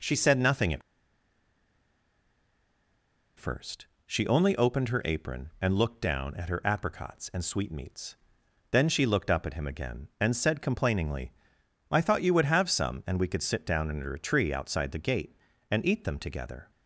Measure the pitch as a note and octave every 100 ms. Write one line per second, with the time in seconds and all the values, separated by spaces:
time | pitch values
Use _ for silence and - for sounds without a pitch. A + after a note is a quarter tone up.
0 | - C#3+ D3+ C3+ B2+ C#3 F#2+ D2 _ _
1 | _ _ _ _ _ _ _ _ _ _
2 | _ _ _ _ _ _ _ _ _ _
3 | _ _ _ _ - B1 - - - _
4 | _ - G#2 C3+ G3 - B2 C3+ B2 B2
5 | D2 D#2+ - B1+ C#2+ - F#2 F#2+ A#2 -
6 | F#2+ C2+ C2+ C#2 E2+ F2+ G2+ G#2 E2+ -
7 | - - - F#2 E2+ G2 G2+ D#2 C2 -
8 | - - _ _ _ _ _ B2 D#3+ -
9 | B2+ G2+ - E2 - D2+ D2 C#2 B1+ A#1
10 | C#2+ _ G#2+ A#2+ D#3+ D3+ - B2+ B2+ G#2
11 | D#2 C#2+ B1 _ _ _ _ _ _ D3+
12 | E3+ G#3 F3+ E3+ C#3+ E3 F3+ - B1+ C2
13 | - F2+ F2+ F2 - A2+ - D#2+ D#2 D2+
14 | C#2 C#2 - D3 E2+ C2+ - - C#2+ E2
15 | G#2 B2+ - _ _ _ _ A2 F3+ A3
16 | - C#2+ D2+ C2+ B1 B1+ - _